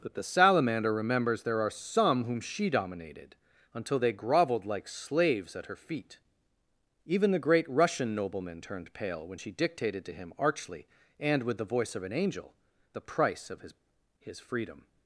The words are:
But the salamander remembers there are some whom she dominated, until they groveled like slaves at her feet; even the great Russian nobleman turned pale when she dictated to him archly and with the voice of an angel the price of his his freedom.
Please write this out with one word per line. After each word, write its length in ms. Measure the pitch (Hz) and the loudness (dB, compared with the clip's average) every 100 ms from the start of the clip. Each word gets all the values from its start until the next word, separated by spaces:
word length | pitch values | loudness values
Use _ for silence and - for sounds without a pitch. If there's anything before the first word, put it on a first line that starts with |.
But 140 | - | -8
the 80 | - | -8
salamander 680 | 98 185 190 185 123 113 110 | -2 6 8 8 4 2 0
remembers 500 | 107 110 127 117 113 | 0 0 2 2 0
there 180 | 117 110 | 0 0
are 100 | 107 | 0
some 540 | - - 226 202 127 | -4 -2 4 4 4
whom 160 | 117 120 | 0 -4
she 280 | - - 202 | -6 -2 0
dominated, 680 | 127 95 90 80 76 71 - _ _ _ | 0 -2 -8 -12 -14 -18 -20 _ _ _
until 260 | 117 110 139 | -10 -2 2
they 120 | 120 | 2
groveled 540 | 101 107 156 151 117 | 0 2 4 4 2
like 220 | 98 101 - | -2 -6 -6
slaves 680 | - - 147 170 113 87 | -14 -4 2 2 2 -4
at 120 | - - | -12 -10
her 80 | |
feet; 420 | 101 - 147 - - _ _ _ _ _ _ _ _ | -14 -8 -10 -10 -20 _ _ _ _ _ _ _ _
even 240 | - 190 202 | -2 2 4
the 100 | 180 | 2
great 300 | 135 165 - | 4 4 4
Russian 460 | 131 170 - 120 | 4 4 4 -2
nobleman 480 | 104 98 98 90 82 | 0 -2 -4 -6 -10
turned 320 | - 95 85 | -10 -10 -10
pale 340 | - 104 82 82 | -8 -6 -6 -8
when 120 | 95 | -10
she 140 | 110 | -12
dictated 540 | 101 165 - 110 95 | -4 -4 -2 -4 -4
to 80 | 87 | -10
him 220 | 87 87 - | -12 -14 0
archly 500 | 147 151 - 80 - _ _ _ | 0 0 -12 -14 -16 _ _ _
and 260 | 147 143 | 0 0
with 120 | 120 113 | 0 -4
the 80 | |
voice 300 | 107 123 110 | 0 0 -2
of 80 | 107 | -4
an 100 | 92 | -4
angel 400 | 127 196 92 69 _ _ _ _ | -2 -2 -2 -12 _ _ _ _
the 80 | 110 | -14
price 480 | - - 135 - - | -6 0 0 0 -10
of 140 | 90 | -12
his 100 | 80 - _ _ _ _ | -12 -20 _ _ _ _
his 180 | - - | -16 -16
freedom. 480 | - 120 101 78 _ _ | -4 -4 -4 -10 _ _